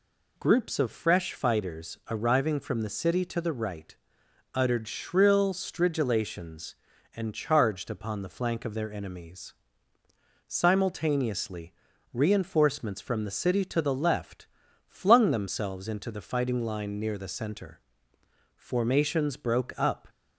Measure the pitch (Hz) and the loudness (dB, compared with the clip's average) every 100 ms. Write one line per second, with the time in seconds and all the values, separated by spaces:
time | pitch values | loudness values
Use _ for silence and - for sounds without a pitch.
0 | _ _ _ _ 147 240 - - 123 - | _ _ _ _ 4 4 4 -2 -2 0
1 | 165 180 - - 127 110 95 80 82 - | 2 2 0 -2 2 2 0 -6 -10 -14
2 | - 113 117 131 143 147 - 120 110 - | -6 -2 2 2 2 -2 -2 -2 -2 -2
3 | 165 175 180 175 165 127 107 82 - - | 0 0 -2 -2 -2 -2 -4 -6 -14 -20
4 | _ _ _ _ _ 131 127 120 110 - | _ _ _ _ _ 0 0 0 -4 -12
5 | - 180 202 202 196 185 - - 175 160 | -2 4 6 6 2 -2 -10 0 0 2
6 | 131 113 107 - 85 78 - - _ _ | 2 2 0 -6 -10 -12 -14 -18 _ _
7 | _ - 113 - - 156 117 95 - - | _ -6 -6 -6 2 4 4 0 -8 -8
8 | 113 104 95 - 120 113 117 107 107 104 | -4 -4 -6 -4 -2 -2 -4 -4 -4 -4
9 | 98 90 82 92 - _ _ _ _ _ | -6 -8 -10 -14 -16 _ _ _ _ _
10 | _ _ _ _ _ - 175 190 190 - | _ _ _ _ _ 2 4 4 2 0
11 | 160 143 120 101 - 90 82 _ _ _ | 0 2 0 -2 -6 -10 -10 _ _ _
12 | _ 120 156 202 185 156 151 127 110 95 | _ 0 2 2 2 4 2 2 -6 -6
13 | - 113 104 - 175 185 185 170 143 135 | -4 -4 -2 -2 0 0 0 -2 0 0
14 | 170 110 - - - _ _ _ _ - | 0 0 -4 -20 -20 _ _ _ _ -4
15 | 185 247 208 117 98 - 101 95 98 104 | 6 6 6 2 -2 -4 -4 -4 -6 -6
16 | - 104 - 123 123 123 113 107 104 104 | -6 -10 -6 -4 -2 -2 -2 -4 -4 -4
17 | 110 104 95 - 107 107 80 - _ _ | -4 -4 -6 -6 -8 -8 -12 -18 _ _
18 | _ _ _ _ _ _ - 123 117 135 | _ _ _ _ _ _ -4 -2 2 2
19 | 147 165 147 131 120 120 127 - 139 104 | 2 0 -2 -2 0 0 -2 -2 -2 -2
20 | - _ _ | -12 _ _